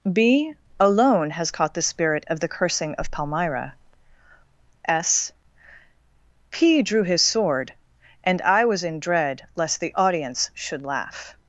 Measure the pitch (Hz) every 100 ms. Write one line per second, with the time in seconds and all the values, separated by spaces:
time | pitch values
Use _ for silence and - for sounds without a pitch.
0 | 196 180 226 269 311 302 _ - 196 202
1 | 262 202 151 156 165 - 156 - - -
2 | 160 151 - 151 165 - 180 - 208 -
3 | - - 147 156 175 127 131 - _ _
4 | _ _ _ - _ _ _ _ - 165
5 | 175 - - _ _ _ - - _ _
6 | _ _ _ _ _ - 330 320 208 214
7 | 180 170 - 226 190 131 127 - _ _
8 | - _ 185 185 - 202 240 196 170 160
9 | 160 170 147 127 - - 160 - 170 -
10 | 190 175 135 127 - - - 147 139 135
11 | 85 - - -